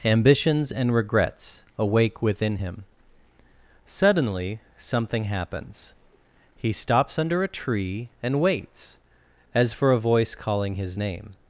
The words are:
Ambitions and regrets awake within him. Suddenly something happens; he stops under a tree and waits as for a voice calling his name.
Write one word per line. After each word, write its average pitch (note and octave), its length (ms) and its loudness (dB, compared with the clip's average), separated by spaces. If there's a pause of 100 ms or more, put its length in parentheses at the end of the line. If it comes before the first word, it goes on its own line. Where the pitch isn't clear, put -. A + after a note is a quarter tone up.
Ambitions C#3 680 4
and B2 240 0
regrets G#2+ 680 0 (160)
awake A2 460 2
within G#2+ 340 0
him. F#2+ 300 -6 (1000)
Suddenly A2 760 0 (160)
something A#2 480 -2
happens; G2 720 -6 (600)
he A2+ 160 -2
stops - 460 0
under E3 240 0
a F#3+ 60 -2
tree G#2 600 -4 (120)
and C3+ 180 0
waits D#3 580 -4 (580)
as A#2+ 160 4
for C3+ 180 2
a B2+ 80 6
voice A#2 380 2
calling G2+ 400 -2
his F#2+ 240 -6
name. G2 380 -6 (140)